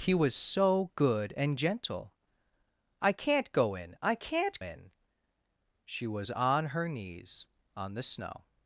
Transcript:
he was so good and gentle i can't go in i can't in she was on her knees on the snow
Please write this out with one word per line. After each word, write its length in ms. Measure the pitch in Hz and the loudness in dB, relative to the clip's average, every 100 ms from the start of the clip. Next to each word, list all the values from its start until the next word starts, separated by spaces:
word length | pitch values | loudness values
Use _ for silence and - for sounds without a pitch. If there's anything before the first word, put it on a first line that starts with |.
he 140 | - | 2
was 180 | 185 147 | 4 4
so 560 | - - - 196 190 185 | 4 2 4 4 4 0
good 360 | - 139 107 104 - | 2 4 4 -2 -2
and 220 | 143 139 | 0 2
gentle 520 | 156 226 - 92 98 _ _ _ _ _ _ _ _ _ | 0 0 -4 -6 -8 _ _ _ _ _ _ _ _ _
i 100 | 196 | 0
can't 380 | 196 - 285 - | 2 2 0 2
go 240 | - 113 | 2 2
in 220 | 92 85 - | 0 -10 -4
i 140 | - | -2
can't 440 | 226 - 320 392 - | -2 -2 -2 -2 -4
in 320 | 92 151 92 _ _ _ _ _ _ _ _ _ | -10 -12 -18 _ _ _ _ _ _ _ _ _
she 220 | - - 117 | -14 -6 -4
was 240 | 104 101 | -4 -4
on 380 | - 127 143 156 | 0 2 2 0
her 200 | 156 170 | -4 -4
knees 560 | 135 95 87 - - - _ _ | -6 -8 -10 -8 -10 -12 _ _
on 180 | - 98 | -10 -8
the 80 | 104 | -4
snow 460 | 127 - 87 - _ _ | -4 -4 -6 -12 _ _